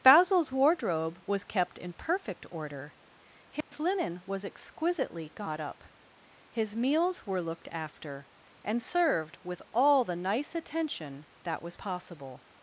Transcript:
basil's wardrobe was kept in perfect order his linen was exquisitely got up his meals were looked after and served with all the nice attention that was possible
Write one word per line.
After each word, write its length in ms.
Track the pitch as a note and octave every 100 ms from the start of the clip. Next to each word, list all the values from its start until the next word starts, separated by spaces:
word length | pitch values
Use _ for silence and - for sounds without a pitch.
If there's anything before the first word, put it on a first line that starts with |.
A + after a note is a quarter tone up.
basil's 480 | C4 D4+ F4+ F#4 D#4
wardrobe 680 | C4 C#4 F4 G#3 D#3+ D#3+ F3 -
was 160 | G3
kept 340 | - G#3 F3 -
in 160 | F3+
perfect 540 | - - F#4 - F3 -
order 460 | E3 D3+ C#3+ D3 - - - - - -
his 320 | - - -
linen 440 | D#4+ G4 G#3+ F3
was 180 | F#3 G3
exquisitely 880 | F#3+ - - - E4 F4 - E3+ D#3
got 240 | - G3 D3+
up 240 | D3 - - - - - - - -
his 260 | A#3 G#3+
meals 520 | G#3+ B3+ D4+ F4+ F4+ -
were 120 | F#3
looked 280 | E3 D#3+ -
after 600 | E3 D#3 - D#3 C#3 C#3 - - -
and 180 | - A#3
served 560 | - F4 E4+ F3 D#3+ -
with 180 | F3+ F3+ -
all 320 | A3+ C#4+ C#4+
the 120 | G3
nice 400 | F3 F#3 A3+ D4
attention 720 | E4+ - D#4+ D#4+ - D3 C#3 D3+ -
that 180 | F3 D#3
was 160 | E3+
possible 680 | - G#3 F3+ - D3+ C3+ B2 - -